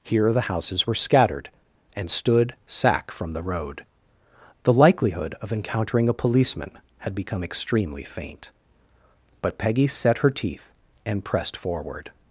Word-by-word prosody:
Here 110 0 +1
the 125 - +1
houses 95 0 -1
were 115 - -2
scattered - - +3 0.4
and 95 -5 -7
stood 120 0 +3
sack - - +4
from 80 - -10
the 80 +1 -8
road. 90 -4 -8 0.8
The 125 - +4
likelihood 130 - +3
of 110 +1 -10
encountering 115 +2 -2
a - - +2
policeman 125 +2 0 0.3
had - - -9
become 95 -1 -7
extremely 85 - -3
faint. - - -14 0.9
But - - -5
Peggy 115 +6 +1
set 120 -4 +4
her 140 - +3
teeth 140 - -7 0.3
and 105 -3 -5
pressed - - -1
forward. 85 -4 -9
110 Hz, 140 wpm, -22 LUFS, 95-120 Hz, 0.9 s, sack